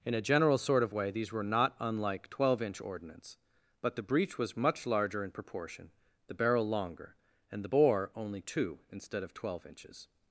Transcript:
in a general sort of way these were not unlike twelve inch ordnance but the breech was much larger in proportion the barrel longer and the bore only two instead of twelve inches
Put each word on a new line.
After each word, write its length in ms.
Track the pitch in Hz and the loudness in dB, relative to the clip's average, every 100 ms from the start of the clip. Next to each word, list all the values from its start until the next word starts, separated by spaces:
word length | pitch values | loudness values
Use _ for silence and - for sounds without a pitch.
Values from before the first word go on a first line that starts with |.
in 120 | - | -2
a 60 | 117 | -2
general 360 | - 147 156 135 | 2 4 6 4
sort 240 | - 131 | 4 2
of 120 | 117 | 4
way 180 | 104 101 | 0 -2
these 200 | 104 107 | -2 -4
were 120 | 110 | -4
not 320 | 104 113 131 - | 0 2 2 0
unlike 500 | 117 110 104 98 - | -4 0 -2 -4 -8
twelve 320 | - 135 120 | 0 2 2
inch 200 | 110 95 | -2 -6
ordnance 560 | 101 90 82 82 - - _ _ _ _ | -8 -8 -10 -16 -18 -20 _ _ _ _
but 140 | 123 | -4
the 60 | - | -4
breech 380 | 101 143 190 - | 0 2 2 -2
was 180 | 113 - | -4 0
much 300 | 135 165 123 | 0 0 0
larger 360 | 107 101 104 | 0 0 -2
in 60 | 98 | -6
proportion 640 | - 98 98 82 - 87 _ _ _ | -10 -10 -10 -10 -12 -18 _ _ _
the 80 | - | -16
barrel 340 | 104 117 123 107 | 0 4 4 2
longer 480 | 107 90 82 - _ _ _ _ | 0 -2 -8 -16 _ _ _ _
and 120 | 104 | -8
the 60 | |
bore 460 | 98 131 147 101 98 | 2 6 6 6 0
only 280 | 113 107 101 | -6 -6 -6
two 380 | - 165 98 71 _ | -6 -2 -4 -6 _
instead 320 | 101 - 104 | -14 -6 -6
of 100 | 92 | -6
twelve 320 | - 107 87 | -6 -6 -6
inches 420 | - - - - - _ _ | -10 -18 -18 -18 -20 _ _